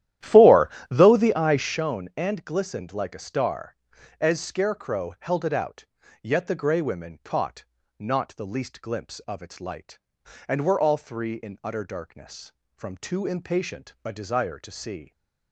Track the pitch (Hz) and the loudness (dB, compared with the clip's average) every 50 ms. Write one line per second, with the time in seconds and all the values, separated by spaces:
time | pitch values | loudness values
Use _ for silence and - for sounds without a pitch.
0 | _ _ _ _ - - - 220 226 165 104 85 76 - - - - _ 123 123 | _ _ _ _ -8 8 10 12 12 12 10 10 6 2 -6 -20 -12 _ 6 8
1 | 175 208 240 214 226 226 - 160 160 156 151 135 - - - - 160 156 123 98 | 8 8 8 6 4 2 2 2 2 2 2 2 0 -4 -6 -6 -6 -6 -6 -8
2 | 90 90 _ - 170 196 214 170 - - 151 190 190 - - 107 90 87 95 104 | -10 -10 _ -6 -6 -6 -6 -8 -10 -6 -6 -6 -4 -4 -8 -10 -10 -8 -8 -8
3 | 98 87 - 80 - - - 143 127 104 76 53 - - _ _ _ _ _ - | -8 -8 -8 -16 -18 -6 -4 -2 -2 -2 -4 -6 -12 -16 _ _ _ _ _ -20
4 | - - _ _ 151 160 170 156 - - - 185 190 208 202 - - - 113 98 | -20 -20 _ _ 0 0 0 -2 -6 -8 -4 -2 -2 -2 -2 -6 -6 -6 -4 -4
5 | 90 87 92 _ - - 180 165 170 160 143 123 87 - - - _ _ _ _ | -4 -8 -10 _ -4 -4 -4 -2 -2 -2 -2 -2 -4 -6 -12 -20 _ _ _ _
6 | _ - - _ - 113 135 170 175 - 185 147 143 147 160 175 156 127 98 87 | _ -20 -20 _ -4 -2 -2 -2 0 -2 -6 -2 0 0 0 0 0 -2 -4 -6
7 | 85 85 - - _ - - 143 95 64 - - - _ _ _ _ _ _ _ | -8 -14 -16 -18 _ -6 -4 -2 -2 -4 -6 -18 -20 _ _ _ _ _ _ _
8 | 104 110 131 135 - - - - 107 95 107 131 123 - - - - 113 117 101 | -4 -2 -2 -2 -2 -6 -10 -12 -10 -8 -6 -8 -8 -8 -14 -16 -8 -8 -8 -8
9 | 67 - - - - - 104 90 87 85 - - 90 90 85 - - - - _ | -8 -12 -18 -16 -10 -12 -10 -10 -12 -18 -16 -12 -10 -10 -10 -10 -14 -20 -20 _
10 | _ _ _ _ _ - - - - - 135 143 143 170 196 - 151 151 151 147 | _ _ _ _ _ -20 -20 -18 -8 -6 -4 -2 0 0 0 2 2 0 0 -2
11 | - - 120 113 117 113 113 - - 104 98 - - 110 110 110 101 - 101 90 | -4 -12 -8 -6 -6 -6 -6 -8 -10 -12 -14 -10 -10 -8 -8 -8 -8 -8 -10 -12
12 | 82 _ - - - - - - - - _ _ _ _ _ _ - 98 95 - | -12 _ -18 -20 -20 -20 -20 -20 -20 -20 _ _ _ _ _ _ -12 -12 -12 -12
13 | - - 175 190 202 - 180 175 - - 170 180 175 - - 69 - - - _ | -8 -6 -6 -4 -4 -4 -6 -8 -6 -4 -4 -4 -4 -4 -12 -14 -16 -20 -20 _
14 | _ 113 107 110 104 92 120 127 113 90 76 - - - - - - 117 101 82 | _ -12 -10 -10 -8 -4 -2 -2 -2 -4 -8 -12 -16 -18 -16 -14 -12 -10 -12 -12
15 | 73 - _ _ _ _ _ _ _ _ | -14 -20 _ _ _ _ _ _ _ _